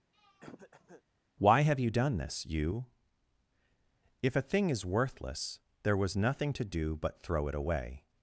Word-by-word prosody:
Why 145 - +8
have 150 -2 +4
you 120 -2 +2
done 125 +1 +2
this 65 - -5
you?" 80 +11 -3 1.3
"If 130 +4 +1
a 140 - +4
thing 195 +4 +1
is 110 -9 -1
worthless, 100 - -2 0.2
there 105 -1 +3
was 100 +1 0
nothing 140 +7 +1
to 125 - -3
do 80 -5 -3
but 75 - -5
throw 75 -3 -1
it 70 - -4
away." 70 -3 -4
100 Hz, 145 wpm, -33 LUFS, 80-130 Hz, 1.3 s, Why